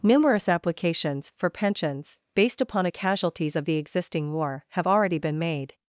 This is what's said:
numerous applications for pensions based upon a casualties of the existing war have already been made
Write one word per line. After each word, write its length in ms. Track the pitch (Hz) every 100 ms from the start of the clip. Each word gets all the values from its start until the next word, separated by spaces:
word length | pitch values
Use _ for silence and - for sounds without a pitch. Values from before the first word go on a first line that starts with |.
numerous 460 | 202 269 302 214 -
applications 800 | 175 175 165 175 165 156 139 -
for 160 | _ 180
pensions 640 | - 208 208 156 139 - - _
based 260 | - 233 -
upon 280 | 254 208
a 40 | 180
casualties 680 | - 190 196 175 - 151 156
of 80 |
the 100 | 151
existing 560 | 156 151 180 175 165 147
war 340 | 156 147 135 _
have 180 | - 175
already 320 | 202 196 160
been 180 | 151 151
made 360 | 165 147 135 _ _